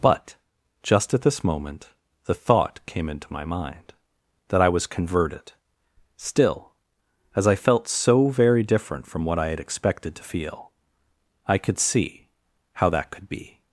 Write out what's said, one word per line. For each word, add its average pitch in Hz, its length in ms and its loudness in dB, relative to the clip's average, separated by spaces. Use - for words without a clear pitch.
But, - 340 2
just - 320 2
at 131 80 0
this - 220 0
moment, 73 480 -4
the - 80 -2
thought - 520 0
came 82 220 -6
into 73 240 -10
my 73 140 -10
mind, 82 480 -10
that 92 120 2
I 90 60 6
was 87 200 0
converted; 85 680 -4
still, - 560 -2
as 101 100 0
I 104 100 4
felt 120 320 2
so 131 420 2
very 120 340 4
different 104 420 -2
from - 180 -6
what 82 160 -2
I 80 100 -2
had 80 100 -6
expected - 560 -6
to - 80 -18
feel, - 500 -10
I 98 100 2
could 98 220 -4
see - 500 -2
how - 140 2
that 80 220 -2
could - 160 -18
be. - 320 -14